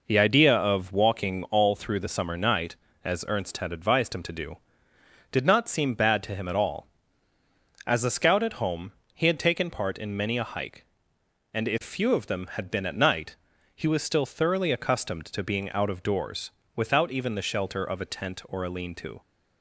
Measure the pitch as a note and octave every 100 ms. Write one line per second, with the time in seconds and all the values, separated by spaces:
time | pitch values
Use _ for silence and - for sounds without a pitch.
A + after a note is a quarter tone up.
0 | - G#2 G#2+ C3 D3+ A2+ G2+ G2 F2+ G2
1 | G#2+ A2+ G2 F#2 - G#2+ G#2 G#2 - G2+
2 | F2+ - F2 E2+ G#2+ G2 F2 - _ _
3 | - F2 - G#2 F#2+ - F2+ E2 F#2 B2+
4 | A2+ F#2+ F2 E2 D2+ D#2+ _ _ _ _
5 | _ _ _ C3 C3+ A3 - - C#3+ A2+
6 | A2 G#2 - G2 F2+ F#2+ F#2+ D2 - _
7 | _ _ _ _ _ _ _ _ - A#2+
8 | A#2+ - E3 G3 A3 - G2 E2+ F#2+ _
9 | _ _ D#3+ D#3+ E3+ E3 - - G2 F#2+
10 | G#2 G2+ G#2+ A#2+ A#2 - B1+ - _ _
11 | _ _ _ _ _ A2 A2 A2+ - -
12 | A3+ G#3 - F#2 F2+ - F#2+ G#2 F#2+ D2+
13 | D3 F2 D#2 - _ _ _ _ D#3 D#3
14 | - D#3 C3+ - D#3+ F#3+ F3+ B2+ - B2
15 | - E2 - - F#2 G2+ G2 G2+ G#2 F2+
16 | - G2 C2+ - - _ _ - A2+ C#3+
17 | E3+ C3 B2 G#2 - G#2+ F#2+ G2 F#2 F#2
18 | F#2+ - F#2 F2+ - F#2+ F2+ F2+ F2 F2
19 | D2+ G#1 _ _ _ _